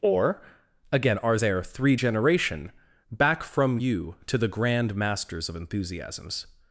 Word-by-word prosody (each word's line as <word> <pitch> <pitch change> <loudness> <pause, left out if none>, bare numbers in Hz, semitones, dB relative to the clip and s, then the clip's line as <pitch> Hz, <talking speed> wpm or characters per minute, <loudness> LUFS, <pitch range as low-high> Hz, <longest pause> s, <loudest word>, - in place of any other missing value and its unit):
Or, 95 -2 +2 0.5
again, - - +3
are 115 -1 +2
there 100 -5 +2
three 130 +10 +2
generation 125 - +2 0.4
back 145 +8 +3
from 135 -5 +1
you 115 -8 -2
to 130 - 0
the 115 -1 +1
grand 115 +1 0
masters 100 -5 -2
of 85 - -10
enthusiasms? 90 +1 -6
110 Hz, 135 wpm, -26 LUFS, 90-125 Hz, 0.5 s, again